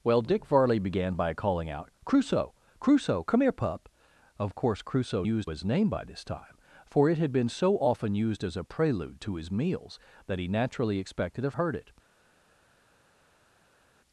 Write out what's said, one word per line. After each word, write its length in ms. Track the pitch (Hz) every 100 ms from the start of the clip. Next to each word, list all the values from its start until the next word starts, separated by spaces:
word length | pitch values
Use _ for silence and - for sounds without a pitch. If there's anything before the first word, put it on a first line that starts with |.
Well; 180 | 120 120
Dick 220 | 117 214
Varley 340 | - 143 131 113
began 340 | 95 92 90
by 220 | 87 85
calling 340 | 82 104 87 82
out, 220 | 73 - _
"Crusoe! 500 | - 277 - 156 - _ _ _
Crusoe! 440 | - 285 - 98
come 180 | - 226
here, 100 | 269
pup." 360 | - 104 82 - _ _ _ _ -
Of 160 | 104
course 260 | - 127 101
Crusoe 440 | - 135 123 104
used 300 | 92 113 107
his 160 | 78
name 260 | 92 151 214
by 140 | 82
this 220 | - - -
time, 320 | - - - _ - -
for 240 | 147 143
it 80 | 160
had 140 | 160
been 160 | 127 120
so 300 | - 185 202
often 360 | 135 117 110
used 300 | 101 110 101
as 140 | 95 90
a 80 | 85
prelude 560 | - 160 107 69 69
to 140 | - 85
his 140 | 80
meals 500 | 98 175 156 - - - - -
that 140 | 92
he 100 | 90
naturally 500 | 107 131 - 113 98
expected 460 | 95 - 90 - 135
a 60 |
heard 260 | - 170 120
it. 160 | - - _ _ _ _ _ _ _ _ _ _ _ _ _ _ _ _ _ _ _ _ _